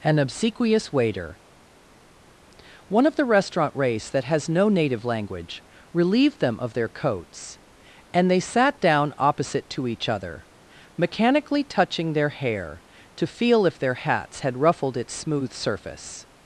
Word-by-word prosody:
An 155 -1 +3
obsequious 220 - 0
waiter 110 - -2 1.5
one 230 +8 +4
of 315 - +3
the 300 - +2
restaurant 195 - +2
race 120 -6 -2
that 135 -2 -1
has 155 0 -1
no 185 +5 +3
native 150 - +1
language 100 -8 -6 0.3
relieved 215 +12 +3
them 115 -4 0
of 125 -3 -6
their 115 -2 -2
coats, - - -6 0.6
and 180 +1 +4
they 185 0 +4
sat 245 - +2
down 150 -5 +3
opposite 145 -1 0
to 135 -4 -5
each 120 +4 -4
other, 95 -7 -6 0.5
mechanically 255 - +2
touching 175 - 0
their 150 -1 +1
hair 105 - -6 0.3
to - - -1
feel 235 +2 +3
if 165 - 0
their 130 -2 0
hats - - -3
had 130 -3 -3
ruffled 140 -3 +2
its 120 - -6
smooth 145 -5 -4
surface. - - -7
150 Hz, 145 wpm, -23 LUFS, 125-195 Hz, 1.5 s, one